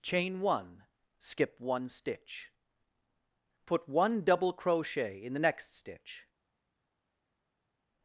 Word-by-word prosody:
Chain 185 +1 0
one. 100 - -1 0.3
Skip - - +2
one 125 0 -2
stitch. 460 - -3 1.2
Put 170 -1 0
one 195 +9 +3
double 180 +1 +5
crochet 165 - -1
in 125 +2 -8
the 140 - -3
next 160 -2 +2
stitch. - - -9
170 Hz, 95 wpm, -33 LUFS, 130-185 Hz, 1.2 s, double